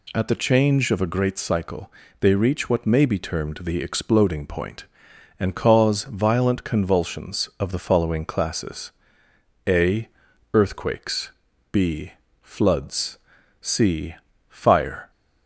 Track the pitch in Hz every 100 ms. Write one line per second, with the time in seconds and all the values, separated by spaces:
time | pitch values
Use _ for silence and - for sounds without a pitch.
0 | - 113 110 117 - 131 143 139 123 95
1 | 92 92 98 - - 85 - - 92 -
2 | - _ 101 98 117 151 - 120 110 123
3 | 143 101 - 85 76 76 87 85 67 -
4 | - 110 101 78 71 - 50 - - _
5 | _ - - _ 92 - 117 113 110 104
6 | - 101 107 120 127 123 - 113 92 92
7 | 82 - - 101 - _ 92 90 - 90
8 | 82 80 80 - 80 - - - - _
9 | _ _ _ _ _ _ - 90 87 107
10 | 110 _ _ _ _ 110 98 - - -
11 | - - - _ _ _ _ 104 90 78
12 | 78 _ _ _ _ - 101 76 69 -
13 | - - _ _ _ _ - - 107 80
14 | 80 - _ _ _ - - 85 69 -
15 | - _ _ _